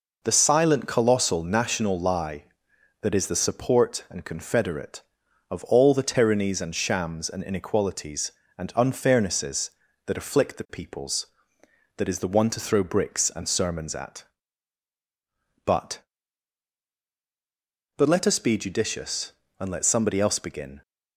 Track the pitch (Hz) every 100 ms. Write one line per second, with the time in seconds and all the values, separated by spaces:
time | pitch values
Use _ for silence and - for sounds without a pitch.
0 | _ _ 113 - - 147 165 139 - -
1 | 117 127 - 85 85 107 117 - 107 90
2 | 90 90 78 73 _ _ _ _ _ _
3 | 107 95 - 85 - - - 123 117 -
4 | - 90 - 80 - 120 95 73 - -
5 | _ _ _ _ _ 90 - 120 139 139
6 | 127 - 113 104 98 90 85 85 - 98
7 | 85 82 82 98 98 95 - 107 98 -
8 | 76 73 - _ _ - 92 - 131 127
9 | 135 127 98 - 71 67 - _ _ _
10 | - - - 139 - - - - 85 -
11 | 69 - - _ _ _ _ _ _ -
12 | 98 90 92 104 110 107 - 107 87 101
13 | 82 - - 85 82 - 90 82 78 67
14 | - - _ _ _ _ _ _ _ _
15 | _ _ _ _ _ _ - 87 - -
16 | _ _ _ _ _ _ _ _ _ _
17 | _ _ _ _ _ _ _ _ _ -
18 | 143 175 208 - 127 107 98 101 107 -
19 | 69 - - _ _ _ 95 85 - 117
20 | 107 98 104 - 87 80 69 71 _ _
21 | _